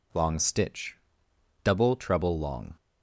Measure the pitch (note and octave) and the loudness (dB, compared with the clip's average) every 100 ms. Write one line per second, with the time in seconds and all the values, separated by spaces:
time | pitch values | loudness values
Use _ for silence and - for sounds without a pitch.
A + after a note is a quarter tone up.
0 | _ F2 E2 D#2+ - - G2 - - - | _ -2 0 0 -2 0 -2 -4 -14 -14
1 | _ _ _ _ _ _ - G2 B2 B2+ | _ _ _ _ _ _ 0 2 2 0
2 | - F2+ F2 E2 D2 B1 G1+ - _ _ | 0 2 2 0 -4 -6 -10 -18 _ _